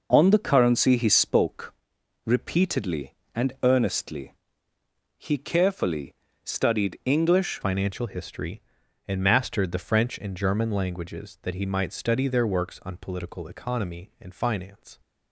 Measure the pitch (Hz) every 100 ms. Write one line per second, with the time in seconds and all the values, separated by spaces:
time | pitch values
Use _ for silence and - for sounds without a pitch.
0 | _ 127 185 208 - 139 120 120 131 127
1 | 117 - - 113 82 - - _ _ _
2 | _ _ - 123 - 170 185 131 95 78
3 | 67 _ _ 113 131 - 127 131 110 -
4 | - 76 67 _ _ _ _ _ _ _
5 | _ _ - 147 - 170 190 - 95 78
6 | 69 _ _ _ - - 127 110 101 -
7 | - 147 165 180 185 - 98 95 98 -
8 | 117 90 - - 87 90 _ _ _ _
9 | - 95 95 120 123 - 92 92 - 110
10 | 123 - 101 92 95 101 113 101 92 87
11 | 85 85 87 - 92 90 98 95 95 -
12 | - 117 135 123 117 90 90 - 92 90
13 | - 92 85 - 80 - - 123 92 85
14 | - _ 92 - 123 104 95 101 - -
15 | _ _ _